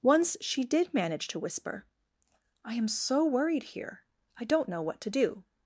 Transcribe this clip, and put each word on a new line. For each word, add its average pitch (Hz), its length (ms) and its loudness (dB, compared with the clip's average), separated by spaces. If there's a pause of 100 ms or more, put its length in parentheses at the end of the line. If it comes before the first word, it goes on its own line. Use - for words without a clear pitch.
Once 320 400 4
she - 220 -2
did 311 300 0
manage 165 340 0
to - 120 -6
whisper: - 460 -4 (800)
"I 220 80 -8
am 226 140 -2
so 269 380 2
worried 302 380 0
here. - 420 -12 (320)
I 240 80 -8
don't 302 240 2
know 170 120 -4
what - 200 -4
to - 80 -6
do." 202 340 0 (220)